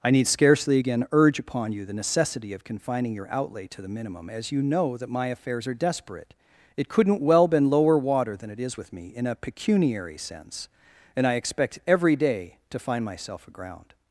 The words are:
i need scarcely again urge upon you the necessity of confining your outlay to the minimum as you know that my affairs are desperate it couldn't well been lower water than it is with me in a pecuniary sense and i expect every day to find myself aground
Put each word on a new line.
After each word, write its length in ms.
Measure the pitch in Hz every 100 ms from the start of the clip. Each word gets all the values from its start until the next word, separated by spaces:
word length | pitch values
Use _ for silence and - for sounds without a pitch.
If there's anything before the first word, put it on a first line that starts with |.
i 60 | 127
need 180 | 135 123
scarcely 520 | - 143 147 - 135
again 300 | 127 120 123
urge 280 | 151 151 143
upon 340 | - 123 110
you 120 | 101
the 80 | 98
necessity 600 | 104 101 165 151 123 107
of 100 | 95
confining 500 | - 110 - 123 120
your 140 | 107 98
outlay 380 | 135 139 110 92
to 120 | -
the 80 | 95
minimum 400 | 107 113 87 85
as 220 | 113 113
you 100 | 143
know 360 | 139 160 156 123
that 120 | 123
my 180 | 123 127
affairs 400 | 123 - 120 117
are 80 |
desperate 580 | 120 170 - - 87 - _ _ _ _ -
it 100 | 139
couldn't 340 | - 196 202
well 280 | 143 165 175
been 200 | 160 139
lower 300 | 147 156 160
water 380 | 135 135 117 101
than 120 | 107
it 120 | 104
is 180 | 127 113
with 160 | 95
me 180 | 92 87
in 100 | 117
a 100 | 123
pecuniary 840 | 117 - - - 208 156 107 87 78
sense 500 | - 82 76 - - _ _ _ _
and 120 | - 127
i 60 |
expect 460 | 120 - - 135 - -
every 280 | 180 170
day 440 | 143 147 107 87 _ _
to 100 | 120
find 240 | - 120
myself 440 | 110 92 - 92 -
aground 480 | - 92 82 82 _ _